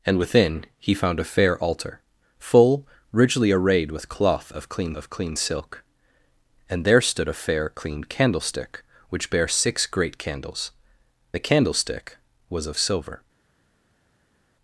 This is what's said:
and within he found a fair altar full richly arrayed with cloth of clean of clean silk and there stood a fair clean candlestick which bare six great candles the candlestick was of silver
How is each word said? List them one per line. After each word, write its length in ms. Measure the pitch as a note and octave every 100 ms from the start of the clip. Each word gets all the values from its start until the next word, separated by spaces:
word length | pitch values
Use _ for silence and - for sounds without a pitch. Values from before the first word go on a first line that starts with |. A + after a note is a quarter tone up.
and 120 | - F#2+
within 480 | F2 B2 F2 D#2+ - _
he 140 | -
found 260 | G2 F2+ E2
a 40 |
fair 340 | D#2 - F#2+ F2
altar 440 | E2+ E2 - - _ _ _ _
full 460 | - B2 A#2+ C#3 C#3 _ _
richly 400 | G#2+ C3 B2+ G#2+
arrayed 400 | F#2+ F#2+ F#2 D2+
with 180 | D#2 -
cloth 420 | - G2+ D2 -
of 180 | - -
clean 260 | - F2
of 180 | D2+ -
clean 260 | - F2 D#2
silk 480 | - D2+ - - _ _ _ _ _ _ _ _ _
and 140 | F2
there 180 | E2+ A#2+
stood 260 | - - D#2
a 60 |
fair 340 | E2 - D#2+ D#2
clean 360 | - D#2+ D2+
candlestick 760 | D2+ - C3 E2 - - B1+ - _ _ _
which 200 | F2 -
bare 180 | E2+ E2
six 380 | - A#2+ - -
great 320 | G2 E2 -
candles 540 | - C#2+ - - - _ _ _ _ _ _
the 60 | -
candlestick 800 | - D3+ B2 - - - - - _ _ _
was 180 | F2+ D2+
of 100 | -
silver 460 | - F#2+ D2+ - _ _ _ _ _ _ _ _ _ _ _ _ _ _